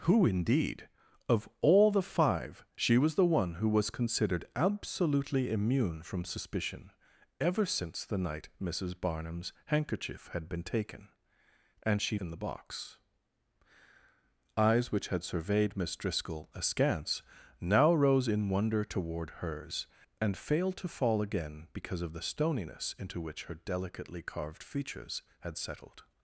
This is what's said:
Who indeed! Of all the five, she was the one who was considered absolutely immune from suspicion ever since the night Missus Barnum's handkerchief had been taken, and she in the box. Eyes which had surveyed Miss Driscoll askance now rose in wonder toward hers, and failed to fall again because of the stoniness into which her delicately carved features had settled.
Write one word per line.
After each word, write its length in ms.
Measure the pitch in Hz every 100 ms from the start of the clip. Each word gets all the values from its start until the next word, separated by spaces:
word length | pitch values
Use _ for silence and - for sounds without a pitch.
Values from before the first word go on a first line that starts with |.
Who 200 | - 220
indeed! 640 | 139 92 85 143 85 - - _ _ _ -
Of 180 | 113 - _
all 300 | 139 190 214
the 100 | 202
five, 640 | 185 - 143 143 127 - -
she 220 | - - 120
was 160 | 156
the 120 | 156
one 300 | 175 156 90
who 140 | 85 110
was 220 | 107 101
considered 540 | - 120 - 101 90 -
absolutely 960 | - 165 208 - - 165 143 135 135 123
immune 500 | 104 107 135 101 80
from 240 | - 92
suspicion 640 | 87 - - 95 - - - _ _ _ _ _
ever 280 | 160 185 196
since 380 | - 82 -
the 120 | - 98
night 320 | 90 76 - _
Missus 360 | 92 87 92
Barnum's 580 | 87 90 80 82 85 - _
handkerchief 640 | - 151 147 110 - - -
had 160 | 85 82
been 140 | 87
taken, 480 | - 117 104 - 98 _ _ _ _ _ _ _
and 180 | 110 104
she 160 | - 104
in 120 | 87
the 80 | 82
box. 600 | 101 - - - - - _ _ _ _ _ _ _ - - - _ _ _ _ _ -
Eyes 360 | 110 117 120
which 160 | 104 -
had 160 | 90
surveyed 520 | - 87 85 104 104 95
Miss 200 | 87 -
Driscoll 520 | 95 - - 78 78
askance 680 | 90 - - 143 87 76 - - - - _
now 320 | 90 107 156
rose 360 | 165 139 135 127
in 220 | 104 101
wonder 340 | 95 110 107
toward 480 | 104 101 82 85 82
hers, 560 | - 85 76 76 - - _ _ _
and 160 | 107 92
failed 380 | - 151 185 185
to 100 | 175
fall 340 | - 120 110
again 480 | 104 98 78 76 80
because 280 | - - 87
of 120 | 85
the 80 | 80
stoniness 720 | - - 160 139 80 - - -
into 200 | 92 87
which 260 | 80 - -
her 100 | 80
delicately 680 | - 92 92 - - 87
carved 400 | - 85 78 78
features 640 | - 139 139 - 58 - _ _
had 180 | 87 80
settled. 460 | - 78 - - - _